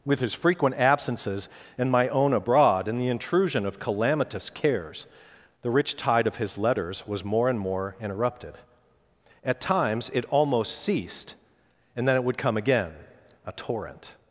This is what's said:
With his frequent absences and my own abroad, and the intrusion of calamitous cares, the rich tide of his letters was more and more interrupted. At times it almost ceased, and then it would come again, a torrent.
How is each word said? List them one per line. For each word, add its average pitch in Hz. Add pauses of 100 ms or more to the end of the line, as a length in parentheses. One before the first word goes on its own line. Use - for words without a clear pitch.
With 143
his 120
frequent 170
absences 127 (300)
and 127
my 123
own 139
abroad, 107
and 113
the 127
intrusion 131
of 98
calamitous 117
cares, 98 (560)
the 123
rich 139
tide 117
of 107
his 107
letters 101
was 101
more 110
and 123
more 95
interrupted. 104 (880)
At 127
times 120
it 127
almost 139
ceased, - (600)
and 123
then 131
it 127
would 123
come 117
again, 107 (520)
a 92
torrent. - (160)